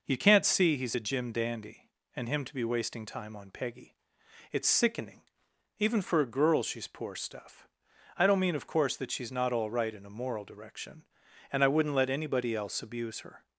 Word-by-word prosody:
You 135 Hz, -, 0 dB
can't 205 Hz, +5 st, +8 dB
see 170 Hz, -6 st, +5 dB
he's 125 Hz, -3 st, -3 dB
a 125 Hz, -, 0 dB
Jim 120 Hz, +2 st, -3 dB
dandy 115 Hz, -2 st, -5 dB, 0.3 s
and 125 Hz, -, -5 dB
him 145 Hz, +2 st, -1 dB
to 130 Hz, -, -12 dB
be 130 Hz, -4 st, -3 dB
wasting 115 Hz, -1 st, -2 dB
time 110 Hz, 0 st, -9 dB
on 100 Hz, -2 st, -15 dB
Peggy 125 Hz, +2 st, -8 dB, 0.6 s
it's -, -, 0 dB
sickening! 235 Hz, -1 st, +3 dB, 0.6 s
Even 215 Hz, +1 st, +2 dB
for 170 Hz, -3 st, +2 dB
a -, -, +1 dB
girl 140 Hz, +3 st, +3 dB
she's -, -, -4 dB
poor -, -, -9 dB
stuff. -, -, -9 dB, 0.5 s
I 175 Hz, -, +5 dB
don't 195 Hz, 0 st, +5 dB
mean, 185 Hz, -3 st, +1 dB
of 145 Hz, -, -5 dB
course, 150 Hz, -4 st, +1 dB
that 130 Hz, -, -6 dB
she's 125 Hz, -2 st, -4 dB
not 125 Hz, -1 st, 0 dB
all 110 Hz, -2 st, -1 dB
right 115 Hz, -1 st, -1 dB
in 100 Hz, -1 st, -15 dB
a -, -, -15 dB
moral 115 Hz, 0 st, -5 dB
direction, -, -, -13 dB, 0.5 s
and 135 Hz, 0 st, +3 dB
I -, -, +8 dB
wouldn't 150 Hz, +1 st, +2 dB
let 130 Hz, -1 st, +3 dB
anybody 130 Hz, -4 st, -1 dB
else 105 Hz, -2 st, -3 dB
abuse 115 Hz, -1 st, -6 dB
her. -, -, -17 dB
125 Hz, 205 wpm, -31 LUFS, 115-150 Hz, 0.6 s, can't